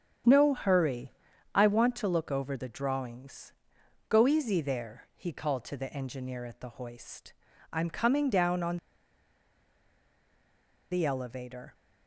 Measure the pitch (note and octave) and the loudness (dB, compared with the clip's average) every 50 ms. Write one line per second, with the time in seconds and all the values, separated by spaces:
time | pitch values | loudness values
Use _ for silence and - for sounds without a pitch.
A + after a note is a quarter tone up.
0 | _ _ _ _ _ A#3 C4+ C#4+ D4 D4 C4+ - - G3 F#3 F3+ E3 D3 B2+ A#2+ | _ _ _ _ _ 6 8 8 6 4 2 0 2 2 4 4 4 2 -2 -4
1 | B2 - _ _ _ _ _ _ _ _ _ F#3+ G#3+ G#3 G3+ A3 A#3 B3 B3 - | -10 -14 _ _ _ _ _ _ _ _ _ 4 4 6 6 4 2 2 0 -2
2 | - F#3+ F3 E3 D#3 - C#3 C#3 C3+ C3+ C#3 B2+ C3 B2 A#2+ - C#3+ C3+ C3 C3+ | -2 0 0 0 0 0 -4 -4 -2 -4 -6 -6 -6 -10 -6 -4 -2 -2 -2 -2
3 | B2+ A#2+ A#2 B2 C3 C3+ - - - - _ _ _ _ _ _ _ _ _ _ | -4 -8 -10 -14 -16 -16 -18 -18 -20 -20 _ _ _ _ _ _ _ _ _ _
4 | _ _ - A3 A#3 C4+ D4+ D#4 C#4 A#3 G3+ E3+ C#3 C#3 C3 A#2+ A#2 A2 A2+ A#2+ | _ _ 4 4 6 6 4 2 2 2 0 0 0 0 -4 -4 -4 -8 -12 -18
5 | - _ _ _ - F3 - - - D#3 C#3 B2 - - D3 B2 C3 - - C#3 | -20 _ _ _ -8 -8 -8 -4 -2 -2 -2 -2 -4 -8 -8 -8 -8 -6 -6 -6
6 | C3+ C3 - C3+ B2+ B2+ B2+ B2 B2 A#2+ A#2 _ - A#2+ - - B2+ A#2+ A#2+ A#2+ | -6 -6 -6 -8 -8 -6 -6 -8 -8 -10 -10 _ -12 -14 -10 -10 -10 -10 -10 -14
7 | - - - - _ - - _ _ _ _ - - - - - E3+ E3+ - - | -18 -18 -18 -18 _ -20 -20 _ _ _ _ -20 -20 -6 -4 -4 -4 -2 -4 0
8 | A3+ A#3+ C4+ D4 D4 C4+ G#3 F#3 F3 F3 F3+ F3+ F3 E3+ F3 F3 _ _ _ _ | 0 2 2 2 0 2 2 2 2 2 0 0 -2 -2 -4 -6 _ _ _ _
9 | _ _ _ _ _ _ _ _ _ _ _ _ _ _ _ _ _ _ _ _ | _ _ _ _ _ _ _ _ _ _ _ _ _ _ _ _ _ _ _ _
10 | _ _ _ _ _ _ _ _ _ _ _ _ _ _ _ _ _ _ F3+ F3+ | _ _ _ _ _ _ _ _ _ _ _ _ _ _ _ _ _ _ -2 0
11 | E3 C#3+ C#3 C3 B2+ A#2+ A#2 B2+ B2+ B2 B2 B2 C3 C#3+ _ _ _ _ _ _ | 0 0 0 -2 -6 -8 -8 -10 -12 -10 -12 -14 -14 -16 _ _ _ _ _ _
12 | _ | _